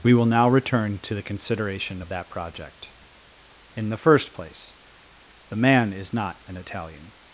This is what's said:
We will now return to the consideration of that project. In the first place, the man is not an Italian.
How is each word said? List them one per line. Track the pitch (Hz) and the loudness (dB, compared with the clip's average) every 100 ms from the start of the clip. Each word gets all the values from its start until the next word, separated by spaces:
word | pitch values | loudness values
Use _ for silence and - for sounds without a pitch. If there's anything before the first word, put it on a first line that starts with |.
We | 120 | 6
will | 120 | 6
now | 117 117 120 | 6 4 4
return | 131 - 123 107 98 | 4 2 0 0 -4
to | - | -6
the | 101 | -8
consideration | - 104 - 110 104 98 - 92 | -6 -10 -4 -4 -4 -6 -8 -10
of | 87 | -8
that | 92 87 | -8 -8
project. | 95 85 78 76 - - - - - - - - - - | -10 -10 -12 -16 -16 -20 -20 -20 -20 -20 -20 -20 -20 -14
In | - 107 | -6 -6
the | 110 | 0
first | 160 143 - | 6 6 4
place, | - 80 - - - - - - - - - - | -10 -14 -14 -16 -18 -20 -20 -20 -20 -20 -20 -10
the | 104 | 0
man | 127 131 110 | 4 4 2
is | 95 95 | -4 -6
not | 117 98 - - | -4 -6 -8 -14
an | 90 | -14
Italian. | 87 98 82 78 85 - - | -12 -12 -12 -16 -20 -20 -20